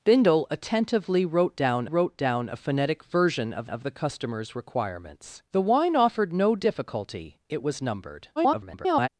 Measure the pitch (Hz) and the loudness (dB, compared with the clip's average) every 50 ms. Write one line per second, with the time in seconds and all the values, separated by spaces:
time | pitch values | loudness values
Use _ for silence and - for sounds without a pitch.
0 | _ 208 226 262 240 185 160 160 143 _ 156 - - - 220 220 226 - 240 214 | _ 6 6 6 6 6 6 4 2 _ -6 -6 -4 -2 0 0 0 0 0 -2
1 | 175 - 185 180 185 165 156 175 180 175 _ - 139 127 120 123 120 - 156 170 | 0 2 2 2 2 2 2 2 2 2 _ 0 0 2 2 0 -2 0 0 0
2 | 180 175 _ - 139 131 120 120 120 107 - - - 151 139 139 139 143 160 _ | 0 0 _ -2 0 0 0 0 -2 -4 -8 -8 -4 -2 0 0 0 0 -2 _
3 | - _ - 175 180 175 - - 113 113 - - 117 117 110 117 - 139 - - | -6 _ 0 2 2 2 2 0 -4 -4 -6 -8 -8 -8 -10 -8 -8 -10 -8 -4
4 | 160 143 - - - 120 117 110 110 - - 123 - - - 127 110 98 90 87 | -6 -6 -4 -6 -8 -6 -6 -8 -8 -8 -10 -12 -12 -4 -4 -4 -4 -2 -6 -10
5 | 87 80 - _ - - - - _ _ - 190 190 202 233 277 330 359 330 269 | -12 -16 -18 _ -20 -20 -20 -20 _ _ -2 0 2 4 2 2 2 2 4 4
6 | 233 233 - - 208 175 165 185 196 214 233 196 220 214 - - 135 - - 113 | 4 2 2 0 -4 -2 0 0 2 2 2 2 0 -2 -2 -2 -8 -6 -6 -8
7 | 101 - - 92 80 76 _ _ _ _ 151 147 120 147 139 - 135 123 107 101 | -8 -6 -10 -12 -12 -12 _ _ _ _ -8 -4 -4 -4 -4 -4 -4 -6 -6 -6
8 | 85 71 73 76 - _ _ 302 339 - - 110 98 - - - - 370 320 - | -8 -14 -16 -16 -20 _ _ 0 2 2 2 0 -6 -12 -14 -4 -2 0 0 2
9 | - - _ | 0 0 _